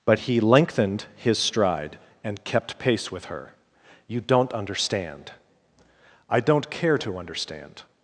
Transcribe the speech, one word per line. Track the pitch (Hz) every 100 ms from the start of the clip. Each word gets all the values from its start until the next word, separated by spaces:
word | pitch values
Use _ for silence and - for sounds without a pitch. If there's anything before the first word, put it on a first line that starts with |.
But | - 110
he | - 117
lengthened | 110 131 170 - 101 101 -
his | - 123 107
stride | - 117 98 78 76 - - _
and | 110 101
kept | - 123 - -
pace | 131 113 -
with | 90
her. | - 78 65 _ _ _ _ - -
"You | 117
don't | - 127 127
understand," | 113 101 95 - 104 85 71 - - _ _ _ _ _ _ _ _ _
"I | 120
don't | 117 147 -
care | - 170 143
to | 113 92
understand. | 87 82 - 78 71 - - _